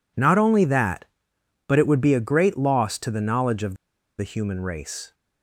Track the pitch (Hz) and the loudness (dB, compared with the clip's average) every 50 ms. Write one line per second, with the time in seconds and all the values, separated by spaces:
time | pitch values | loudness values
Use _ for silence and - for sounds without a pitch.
0 | _ _ _ 120 127 147 180 208 214 220 226 208 185 139 135 131 117 95 85 - | _ _ _ 0 2 4 4 4 4 4 4 4 2 2 2 0 0 -2 -4 -8
1 | - _ _ _ _ _ _ _ _ _ _ _ _ - 139 147 147 - 151 131 | -12 _ _ _ _ _ _ _ _ _ _ _ _ 2 2 4 4 4 2 2
2 | 123 147 139 123 113 - 143 156 180 202 - - 135 139 139 123 110 98 - - | 4 2 2 2 0 0 0 2 2 0 0 0 0 0 2 2 0 -2 -4 -8
3 | - 127 107 107 104 107 113 127 127 123 117 98 107 98 95 - _ _ _ _ | -6 -6 -4 -4 -2 -2 -2 0 0 -2 -2 -2 -4 -8 -8 -10 _ _ _ _
4 | _ _ _ - 101 - - 110 107 101 95 92 92 92 87 78 73 - - - | _ _ _ -10 -10 -8 -6 -6 -6 -4 -6 -6 -6 -6 -6 -8 -10 -12 -12 -14
5 | - - _ _ _ _ _ _ | -14 -16 _ _ _ _ _ _